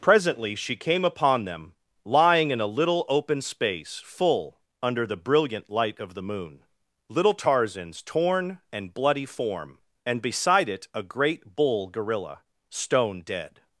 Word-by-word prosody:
Presently 115 Hz, -, +4 dB
she 125 Hz, +5 st, -3 dB
came 170 Hz, +6 st, +1 dB
upon 135 Hz, -, +3 dB
them, 85 Hz, -4 st, -11 dB, 0.3 s
lying 155 Hz, -, +6 dB
in 130 Hz, -3 st, 0 dB
a 105 Hz, -1 st, -2 dB
little 170 Hz, +2 st, +2 dB
open 145 Hz, +1 st, +1 dB
space 90 Hz, -, -4 dB
full -, -, -1 dB, 0.2 s
under 125 Hz, -2 st, 0 dB
the 100 Hz, -6 st, -7 dB
brilliant 140 Hz, -, +1 dB
light 110 Hz, 0 st, -1 dB
of 90 Hz, -3 st, -11 dB
the 100 Hz, -, -9 dB
moon, 90 Hz, -8 st, -9 dB, 0.4 s
little 200 Hz, +6 st, +3 dB
Tarzan's 95 Hz, -, 0 dB
torn 180 Hz, +3 st, -1 dB
and 100 Hz, -4 st, -9 dB
bloody 140 Hz, +1 st, +1 dB
form, 70 Hz, -, -6 dB, 0.3 s
and 120 Hz, 0 st, -1 dB
beside 180 Hz, -, +3 dB
it 95 Hz, -, -7 dB
a 110 Hz, -, -4 dB
great 140 Hz, -, -2 dB
bull 145 Hz, -9 st, +1 dB
gorilla, 110 Hz, +4 st, -5 dB, 0.3 s
stone 105 Hz, -8 st, 0 dB
dead. 85 Hz, -, -8 dB
120 Hz, 150 wpm, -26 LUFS, 100-155 Hz, 0.4 s, lying